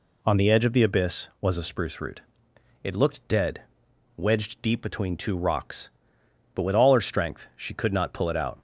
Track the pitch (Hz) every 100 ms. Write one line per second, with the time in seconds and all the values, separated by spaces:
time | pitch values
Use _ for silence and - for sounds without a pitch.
0 | _ _ - 101 101 110 117 120 110 98
1 | 90 - - _ 95 87 82 - 80 -
2 | 67 - _ _ _ _ _ _ - 95
3 | 143 - _ 107 85 - - _ _ _
4 | _ - 95 110 104 - - - 104 -
5 | 95 87 - 92 87 73 - - - _
6 | _ _ _ _ _ - 90 101 131 127
7 | - 104 82 - - - - - 113 98
8 | 85 - 87 80 67 53